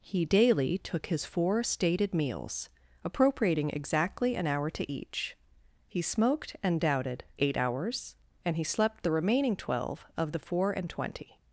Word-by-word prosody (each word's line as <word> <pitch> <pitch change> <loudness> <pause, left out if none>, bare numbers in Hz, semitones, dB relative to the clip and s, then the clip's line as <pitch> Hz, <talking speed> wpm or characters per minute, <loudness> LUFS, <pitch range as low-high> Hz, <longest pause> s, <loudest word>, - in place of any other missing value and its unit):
He 180 -4 -1
daily 195 - +5
took 170 -4 -5
his 160 -5 -1
four 190 +6 +1
stated 190 -1 +1
meals, 150 -8 -2 0.3
appropriating 200 - +3
exactly 160 - 0
an 175 - -1
hour 145 +1 0
to 145 - -5
each; 135 - -5 0.5
he 175 - -2
smoked 240 - +1
and 170 -4 +2
doubted 135 -5 0 0.2
eight 140 0 +2
hours, 135 - -2 0.3
and 170 -2 0
he 165 - 0
slept 220 +7 0
the 170 - +2
remaining 215 - +2
twelve - - -4
of 160 -2 -1
the 165 - -3
four 180 +6 0
and 190 -3 -4
twenty. - - -7
170 Hz, 155 wpm, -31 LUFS, 150-205 Hz, 0.5 s, daily